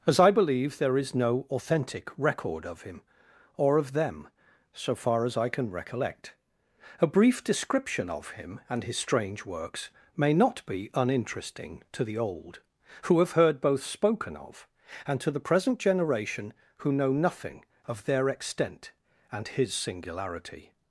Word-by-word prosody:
As -, -, +5 dB
I 185 Hz, +2 st, +11 dB
believe 140 Hz, -5 st, +2 dB
there 130 Hz, 0 st, +3 dB
is 135 Hz, -1 st, -2 dB
no 125 Hz, +1 st, +1 dB
authentic 140 Hz, +2 st, -2 dB
record 80 Hz, 0 st, -1 dB
of -, -, -10 dB
him, -, -, -15 dB, 0.5 s
or 140 Hz, +1 st, +4 dB
of 145 Hz, -4 st, 0 dB
them, 145 Hz, -, -2 dB, 0.4 s
so -, -, -3 dB
far 115 Hz, -1 st, +1 dB
as 120 Hz, -1 st, -3 dB
I 115 Hz, +1 st, +2 dB
can 125 Hz, -1 st, -3 dB
recollect, 90 Hz, -3 st, -6 dB, 0.7 s
a 170 Hz, -, +5 dB
brief 225 Hz, -, +5 dB
description 270 Hz, +6 st, -1 dB
of -, -, -8 dB
him -, -, -13 dB
and -, -, -4 dB
his -, -, -5 dB
strange 105 Hz, -1 st, -1 dB
works 95 Hz, -4 st, -8 dB, 0.3 s
may 145 Hz, +1 st, +4 dB
not 245 Hz, +11 st, +3 dB
be 95 Hz, +3 st, -7 dB
uninteresting 130 Hz, -3 st, -2 dB
to -, -, -2 dB
the 110 Hz, 0 st, -6 dB
old, 115 Hz, -1 st, -6 dB, 0.4 s
who 180 Hz, -3 st, +5 dB
have 175 Hz, 0 st, +3 dB
heard 160 Hz, -4 st, +5 dB
both 140 Hz, -2 st, +2 dB
spoken 210 Hz, +8 st, -1 dB
of, -, -, -17 dB, 0.4 s
and 140 Hz, -3 st, -2 dB
to -, -, 0 dB
the 145 Hz, -1 st, -5 dB
present 190 Hz, +9 st, +3 dB
generation 145 Hz, -, 0 dB, 0.2 s
who 145 Hz, -, -1 dB
know 140 Hz, -1 st, +2 dB
nothing 160 Hz, +5 st, -2 dB, 0.2 s
of 110 Hz, -3 st, -8 dB
their 135 Hz, -1 st, +2 dB
extent 135 Hz, -, -4 dB, 0.4 s
and -, -, -7 dB
his -, -, 0 dB
singularity. 90 Hz, 0 st, -6 dB
135 Hz, 160 wpm, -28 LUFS, 115-165 Hz, 0.7 s, I